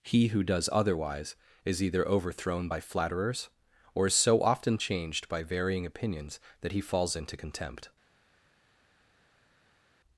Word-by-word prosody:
He 120 0 +5
who 105 -3 +1
does 90 -3 +2
otherwise 80 -8 0 0.3
is 95 -1 0
either 95 -1 +1
overthrown 90 -2 -1
by - - -4
flatterers, 95 +9 -2 0.5
or 95 - +3
is 95 - +4
so 115 -2 +8
often 115 -2 +3
changed 85 -8 -2
by 80 -1 -3
varying 90 +1 -1
opinions 75 - -6 0.2
that - - -5
he 100 - 0
falls 90 -4 0
into - - -8
contempt. - - -10
95 Hz, 130 wpm, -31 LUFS, 85-100 Hz, 0.5 s, so